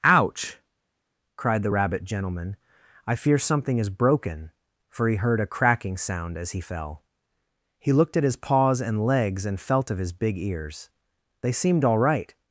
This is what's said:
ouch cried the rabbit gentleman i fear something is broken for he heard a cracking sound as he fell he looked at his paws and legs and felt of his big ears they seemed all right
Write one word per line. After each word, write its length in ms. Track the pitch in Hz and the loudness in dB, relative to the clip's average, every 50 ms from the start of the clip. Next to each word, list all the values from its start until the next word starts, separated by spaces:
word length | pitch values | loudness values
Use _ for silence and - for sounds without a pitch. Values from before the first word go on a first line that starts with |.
| - | 6
ouch 540 | 165 180 165 107 85 - - - - - _ _ _ _ _ _ _ _ _ _ _ _ _ _ _ _ | 6 6 6 4 2 -2 -8 -10 -10 -12 _ _ _ _ _ _ _ _ _ _ _ _ _ _ _ _
cried 240 | - - 120 110 110 | -4 0 0 0 2
the 100 | 101 104 | 0 0
rabbit 360 | 101 101 101 95 92 92 92 | 2 2 2 0 0 -4 -6
gentleman 500 | 92 110 98 98 92 90 85 85 95 101 _ _ _ _ _ _ _ _ - _ | -6 -6 -4 -4 -4 -4 -4 -6 -8 -10 _ _ _ _ _ _ _ _ -12 _
i 120 | - 120 | -4 -4
fear 220 | - - 147 147 135 | 0 2 2 2 2
something 400 | - - 156 147 131 - 127 117 | 2 0 0 0 0 0 0 0
is 100 | 107 101 | 0 -2
broken 640 | 95 - 120 127 147 143 - 95 80 78 80 80 _ _ _ _ _ _ _ | -2 0 2 2 2 2 0 -6 -8 -8 -12 -16 _ _ _ _ _ _ _
for 220 | _ - - 117 113 | _ -6 -2 0 0
he 80 | 110 | 0
heard 240 | 101 87 120 117 110 | 0 0 0 0 0
a 120 | 104 - | 0 -4
cracking 440 | - - 131 120 120 - - 95 95 | -2 2 4 4 4 2 -2 -6 -6
sound 400 | 92 - - 95 85 85 85 85 | -6 -6 -6 -6 -6 -6 -6 -8
as 160 | 82 87 85 | -8 -8 -6
he 80 | - 92 | -6 -8
fell 420 | 85 - 90 82 78 76 76 - _ _ _ _ _ _ _ _ _ _ _ _ _ _ _ _ | -8 -6 -8 -8 -8 -8 -12 -14 _ _ _ _ _ _ _ _ _ _ _ _ _ _ _ _
he 120 | _ 143 | _ 2
looked 260 | 135 143 165 156 - | 4 4 4 2 2
at 60 | 170 143 | 0 0
his 140 | 135 120 | 0 -2
paws 420 | - - - 139 135 135 131 131 123 | -4 -2 0 2 4 4 4 2 0
and 260 | 123 113 107 107 107 | -2 -2 -2 0 0
legs 420 | 120 139 131 113 101 95 95 98 | 2 2 2 2 0 -2 -4 -4
and 120 | 104 98 92 | -4 -6 -6
felt 300 | - - 131 131 127 - | -2 0 0 0 0 -2
of 80 | 107 | -4
his 160 | 92 95 87 85 | -4 -4 -6 -4
big 240 | - 113 110 101 | -2 -2 -2 -2
ears 540 | 90 87 101 90 80 78 76 78 - - _ _ _ _ _ _ _ _ _ _ _ | -2 -4 -4 -4 -6 -6 -10 -12 -14 -18 _ _ _ _ _ _ _ _ _ _ _
they 120 | - 123 123 | -4 -2 -2
seemed 300 | - - 180 180 165 135 | 0 2 2 2 4 4
all 140 | 123 113 | 4 4
right 380 | 110 120 147 156 117 82 - _ _ _ _ | 4 4 4 2 0 -2 -8 _ _ _ _